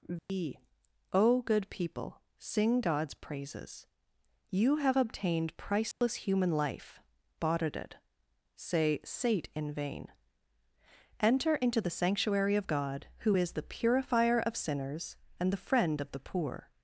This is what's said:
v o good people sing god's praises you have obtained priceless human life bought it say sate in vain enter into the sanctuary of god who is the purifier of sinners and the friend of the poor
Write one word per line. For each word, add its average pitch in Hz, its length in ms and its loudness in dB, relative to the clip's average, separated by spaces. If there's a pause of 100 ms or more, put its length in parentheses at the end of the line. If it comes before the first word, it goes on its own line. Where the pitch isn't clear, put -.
v 180 480 -4 (560)
o 233 280 6
good 214 280 2
people - 520 -6 (160)
sing 226 440 2
god's 156 320 0
praises - 760 -10 (600)
you 240 280 2
have 277 200 2
obtained 170 600 0
priceless 220 580 -2
human 190 380 0
life 147 480 -4 (380)
bought 165 240 0
it - 320 -6 (600)
say 156 480 0
sate - 500 -2
in 151 180 -4
vain 147 400 -6 (1080)
enter 262 360 2
into 240 260 0
the - 80 -2
sanctuary 202 680 0
of 208 120 -2
god 139 400 -2 (120)
who 202 180 2
is 180 180 2
the 156 100 -4
purifier 240 760 2
of 226 160 -2
sinners 143 600 -4 (220)
and 185 140 2
the 190 40 -2
friend 165 440 0
of 139 100 -6
the 135 80 -8
poor - 520 -4 (120)